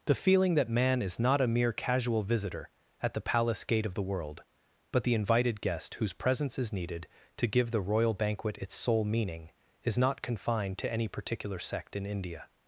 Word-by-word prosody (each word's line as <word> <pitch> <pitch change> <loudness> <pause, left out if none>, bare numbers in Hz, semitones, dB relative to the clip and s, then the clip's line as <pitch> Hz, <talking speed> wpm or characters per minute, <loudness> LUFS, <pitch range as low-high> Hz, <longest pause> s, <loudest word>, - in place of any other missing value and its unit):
The 145 - +4
feeling 190 -2 +4
that 135 -6 +3
man 125 +2 +2
is 95 -1 -1
not 135 +4 +3
a 130 - +3
mere 120 +1 +2
casual 120 -1 0
visitor 100 -2 -2 0.3
at - - -1
the - - -3
palace 115 -2 +2
gate 110 -2 +1
of 95 -4 -5
the - - -1
world, 90 -6 -5 0.5
but - - +2
the 120 - +2
invited 115 0 +2
guest - - -2
whose 105 -5 -2
presence 130 - +1
is 115 -4 0
needed 85 -3 -5 0.3
to 120 - +2
give 120 +2 +2
the 110 -3 +1
royal 110 +4 +2
banquet 105 0 -2
its 95 0 -2
sole 110 -3 +3
meaning, 95 -7 -3 0.3
is 120 -1 +2
not 130 +1 +2
confined 110 -5 -2
to - - -2
any 115 0 -1
particular 100 -2 -5
sect 90 - -3
in 100 -1 -4
India. 95 -5 -7
115 Hz, 200 wpm, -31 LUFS, 100-120 Hz, 0.5 s, The